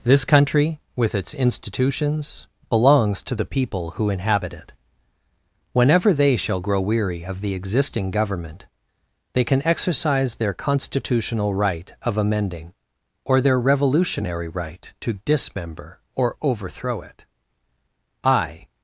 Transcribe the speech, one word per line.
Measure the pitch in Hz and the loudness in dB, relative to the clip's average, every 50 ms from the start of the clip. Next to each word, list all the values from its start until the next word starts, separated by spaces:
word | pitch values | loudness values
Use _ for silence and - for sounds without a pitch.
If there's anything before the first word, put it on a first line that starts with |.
| _ | _
This | 120 120 120 - | 6 4 4 6
country, | - 151 143 143 - - 147 147 160 160 - _ _ _ | 6 6 4 6 4 2 0 0 0 -4 -8 _ _ _
with | - 120 107 - | 0 0 0 0
its | 101 92 - - | -2 -4 -4 -4
institutions, | 135 131 123 - - - 101 - - 127 139 - - 151 147 151 156 151 - - - - _ _ _ _ _ | 0 0 0 0 -2 -8 -8 -2 -2 0 0 0 0 -2 -2 -2 -4 -6 -8 -10 -12 -14 _ _ _ _ _
belongs | - 110 117 135 147 135 110 104 101 - | 0 4 6 6 6 6 4 2 -2 -4
to | - - 127 | -4 -6 -4
the | 101 98 | -4 -4
people | - - 135 127 - - 92 85 82 | -2 0 -2 -2 -2 -2 -6 -6 -6
who | - - 110 104 | -4 -2 0 0
inhabit | 98 92 90 110 107 104 98 85 - | 0 -2 0 0 0 0 0 -6 -10
it. | 80 - - - _ _ _ _ _ _ _ _ _ _ _ _ _ _ _ _ _ _ _ _ | -12 -16 -20 -20 _ _ _ _ _ _ _ _ _ _ _ _ _ _ _ _ _ _ _ _
Whenever | 123 123 131 160 180 180 220 165 | 4 4 6 4 4 4 2 4
they | 139 143 143 131 | 4 4 4 4
shall | 110 - - 101 92 | 2 0 -2 -2 -2
grow | 92 101 101 98 | 0 0 0 0
weary | 95 101 113 113 107 92 87 85 85 | 2 0 0 0 0 -2 -4 -6 -6
of | 92 95 95 | -8 -8 -4
the | 101 101 95 | -4 -4 -4
existing | 90 90 95 104 131 139 - - 113 95 95 | -4 -4 0 0 0 0 0 -2 -2 -4 0
government, | 92 104 107 98 101 87 82 78 78 - - _ _ _ _ _ _ _ _ _ _ _ _ _ _ | 0 0 0 0 -2 -6 -6 -8 -12 -14 -20 _ _ _ _ _ _ _ _ _ _ _ _ _ _
they | 127 120 | -2 2
can | - 139 135 - | 2 0 0 2
exercise | 165 170 - - 185 160 - - 156 139 135 135 127 - | 0 -2 0 0 -2 -2 0 0 0 0 0 0 -2 -2
their | - 113 101 95 | -2 -2 -2 -2
constitutional | - - - 143 139 - - - 139 - - 123 117 110 - 120 110 104 104 98 | -2 -2 -2 0 0 -2 -2 -4 -4 -2 0 0 0 0 0 -2 0 0 0 0
right | 95 104 98 87 82 90 - - _ | 0 0 0 -2 -4 -10 -16 -20 _
of | - 120 104 | -4 -2 0
amending, | 107 104 104 107 107 104 95 87 80 78 85 _ _ _ _ _ _ _ _ _ _ _ | 0 0 2 2 0 0 -2 -4 -8 -12 -14 _ _ _ _ _ _ _ _ _ _ _
or | - 131 131 | 0 0 2
their | 123 135 131 127 | 4 2 2 2
revolutionary | 120 135 139 135 143 131 131 165 185 - - - 92 90 85 85 85 | 2 2 2 2 2 2 2 2 2 0 -2 -2 -4 -4 -4 -4 -6
right | 82 82 90 85 80 82 - - - _ _ | -4 -6 -6 -6 -6 -10 -16 -20 -20 _ _
to | - 120 107 98 _ | -4 -4 -4 -4 _
dismember | - 151 139 - - - 95 85 82 82 80 73 82 - _ _ _ _ | 0 0 0 0 -4 -6 -6 -8 -8 -10 -12 -12 -14 -18 _ _ _ _
or | - 127 117 - _ | -2 -2 -2 -2 _
overthrow | - 143 123 104 101 90 - - - 127 117 95 | -2 -2 -2 -2 -6 -10 -10 -8 -6 -6 -6 -6
it. | 76 78 - - - _ _ _ _ _ _ _ _ _ _ _ _ _ _ _ _ _ _ _ - | -8 -14 -20 -20 -20 _ _ _ _ _ _ _ _ _ _ _ _ _ _ _ _ _ _ _ 0
I | 131 135 113 85 76 76 85 - _ _ _ | 0 2 2 0 -4 -10 -18 -20 _ _ _